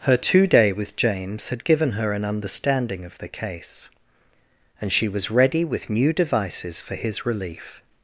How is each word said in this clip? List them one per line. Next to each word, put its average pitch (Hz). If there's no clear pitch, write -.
Her 127
two 190
day 110
with 101
James 98
had 120
given 151
her 107
an 104
understanding 107
of -
the 87
case, -
and 104
she 107
was 98
ready 131
with 131
new 127
devices 101
for -
his -
relief. 95